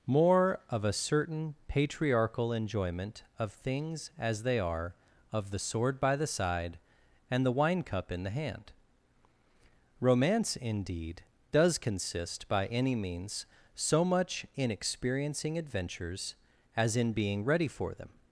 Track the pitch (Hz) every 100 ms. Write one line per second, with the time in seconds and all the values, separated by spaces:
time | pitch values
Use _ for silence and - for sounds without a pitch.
0 | - 139 170 185 185 - - 117 104 -
1 | - 151 156 156 160 147 - 143 147 -
2 | 151 120 113 - 117 117 110 107 92 87
3 | 101 - - - 101 - 131 135 160 160
4 | - - 113 107 120 120 87 82 85 -
5 | _ _ _ 110 101 101 - 113 123 131
6 | 135 139 151 - 92 87 85 87 _ _
7 | _ _ _ 127 131 123 151 180 - 95
8 | - 90 95 120 147 101 - - _ _
9 | _ _ _ _ _ _ _ _ _ _
10 | 123 123 147 226 - - 117 107 95 87
11 | 82 82 - _ _ 147 175 160 - 95
12 | - 90 87 - - 101 98 120 131 120
13 | 95 87 98 - - - _ - - 156
14 | 180 180 185 - - - 127 104 - -
15 | 123 135 147 143 156 165 151 98 90 -
16 | 85 92 - - _ _ _ - 113 117
17 | 117 110 104 101 107 170 156 - 85 87
18 | 85 - _